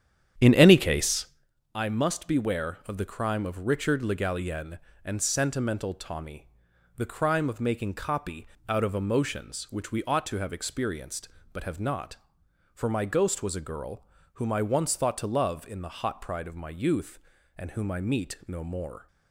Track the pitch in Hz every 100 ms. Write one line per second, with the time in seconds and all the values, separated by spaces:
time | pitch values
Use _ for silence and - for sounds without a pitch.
0 | _ _ _ - 123 120 175 175 - 73
1 | - - - _ _ _ _ 110 110 107
2 | 156 - - 151 110 87 80 82 - 98
3 | 95 - 110 107 95 90 98 143 - 143
4 | 117 98 95 90 90 78 80 82 - -
5 | - 101 - - 139 135 117 110 98 90
6 | - 80 78 73 - _ _ _ _ -
7 | 117 - 156 160 151 110 120 113 104 92
8 | - 147 - 80 - - - 110 107 98
9 | 98 123 139 - 57 - - 107 - 110
10 | - 151 - 98 92 87 - - 120 78
11 | 65 - - - - 92 92 85 117 117
12 | 64 - _ _ _ _ _ - 117 110
13 | 104 156 196 - 101 87 78 78 64 -
14 | _ - - - 113 107 107 135 160 -
15 | 127 - 107 127 110 82 - 98 85 -
16 | 110 - - 87 85 85 80 82 143 131
17 | - - - _ _ - 87 110 101 90
18 | 98 131 87 - - 87 82 90 80 58
19 | - _ _